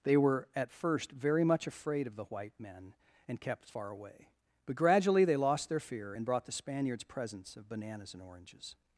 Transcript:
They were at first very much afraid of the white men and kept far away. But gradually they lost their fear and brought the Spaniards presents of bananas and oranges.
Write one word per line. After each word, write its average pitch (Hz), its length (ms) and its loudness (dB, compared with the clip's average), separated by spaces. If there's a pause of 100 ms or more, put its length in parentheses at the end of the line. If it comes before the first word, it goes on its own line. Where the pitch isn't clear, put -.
They 139 140 6
were 135 380 4
at 135 160 -2
first 160 400 -2
very 147 340 2
much 165 220 2
afraid 143 400 -4
of 107 80 -12
the 104 100 -8
white 104 340 -10
men 95 360 -14 (320)
and 123 140 -6
kept - 300 -8
far 101 200 -8
away. 101 380 -16 (380)
But 131 100 -6
gradually 190 480 6
they 165 120 4
lost 139 320 0
their 156 120 -2
fear 104 340 -10
and 113 140 -6
brought 123 200 0
the 143 60 -14
Spaniards 139 520 -4
presents 104 520 -8
of 107 120 -18
bananas 107 460 -10
and 92 80 -14
oranges. 90 540 -18 (220)